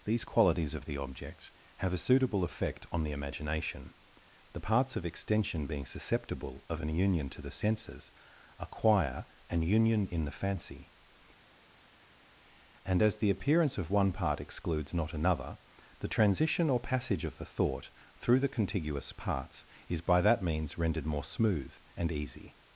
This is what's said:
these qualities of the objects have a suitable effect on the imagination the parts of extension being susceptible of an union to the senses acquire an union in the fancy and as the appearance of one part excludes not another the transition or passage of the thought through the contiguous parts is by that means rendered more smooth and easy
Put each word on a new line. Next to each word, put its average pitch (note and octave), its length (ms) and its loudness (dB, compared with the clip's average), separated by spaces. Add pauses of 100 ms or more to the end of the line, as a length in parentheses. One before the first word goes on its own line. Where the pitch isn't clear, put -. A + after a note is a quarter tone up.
these A2+ 220 -2
qualities E2 480 4
of D2 120 -6
the D2 120 -4
objects C#2 540 -8 (260)
have F#2 160 0
a F2+ 40 0
suitable B2 460 2
effect - 480 -4
on D#2+ 120 0
the D2+ 80 -2
imagination C#2+ 840 -4 (600)
the - 80 -6
parts A#2 360 0
of F2+ 80 -2
extension F2 600 -2
being C#2 200 -4
susceptible - 840 -6
of D#2+ 120 -2
an D#2 60 -2
union E2 420 2
to - 120 -10
the C#2+ 100 -6
senses - 600 -4 (460)
acquire E2+ 680 2 (240)
an E2+ 120 2
union G#2+ 440 4
in E2 180 -2
the C#2+ 80 -2
fancy F2 600 -6 (1900)
and F#2 160 2
as G#2+ 160 4
the G#2 120 2
appearance D3 480 2
of E2 120 -4
one G2 240 4
part D#2 260 0
excludes D2+ 540 -2
not D#2+ 180 0
another D#2 460 0 (420)
the - 80 -4
transition C#3+ 600 2
or B2 100 2
passage G#2+ 460 -2
of D2 120 -6
the - 80 -8
thought C#2 440 -2 (260)
through B2+ 240 2
the C3+ 80 0
contiguous D2+ 640 -2
parts - 540 -6 (240)
is E2 100 0
by F2+ 220 4
that G#2+ 200 4
means D#2 360 0
rendered D#2 280 2
more D2+ 180 0
smooth E2+ 540 0 (160)
and E2+ 160 0
easy D2+ 460 -6 (200)